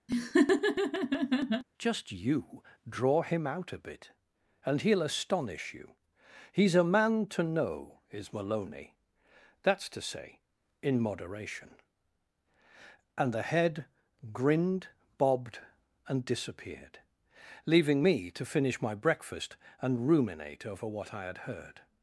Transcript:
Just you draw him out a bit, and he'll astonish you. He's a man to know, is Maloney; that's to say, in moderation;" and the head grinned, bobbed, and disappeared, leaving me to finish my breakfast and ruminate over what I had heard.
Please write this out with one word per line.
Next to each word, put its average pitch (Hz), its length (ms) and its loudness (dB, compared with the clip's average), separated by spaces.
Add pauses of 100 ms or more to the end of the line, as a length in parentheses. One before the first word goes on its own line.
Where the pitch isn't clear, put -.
(1800)
Just - 320 -2
you 104 520 -2 (260)
draw 131 340 2
him 165 240 -2
out 165 260 -6
a 92 60 -10
bit, - 340 -16 (520)
and 143 180 2
he'll 196 200 4
astonish 143 720 -4
you. - 220 -18 (560)
He's 185 220 4
a 175 100 6
man 214 440 4
to - 140 -2
know, 113 580 -2 (100)
is 104 220 -10
Maloney; 98 640 -6 (680)
that's - 280 -2
to - 120 -10
say, - 380 -12 (420)
in 131 200 2
moderation;" 98 720 -8 (1400)
and 127 160 2
the 110 80 -2
head 160 420 0 (480)
grinned, 160 560 2 (300)
bobbed, 131 420 2 (480)
and 135 160 -2
disappeared, - 760 -6 (680)
leaving 147 400 6
me 117 260 2
to - 160 -8
finish 135 340 0
my 107 140 -2
breakfast 104 640 -2 (240)
and 127 280 0
ruminate 87 560 2
over 107 220 -8
what 104 260 -6
I 101 120 -8
had 92 140 -8
heard. 82 420 -12 (240)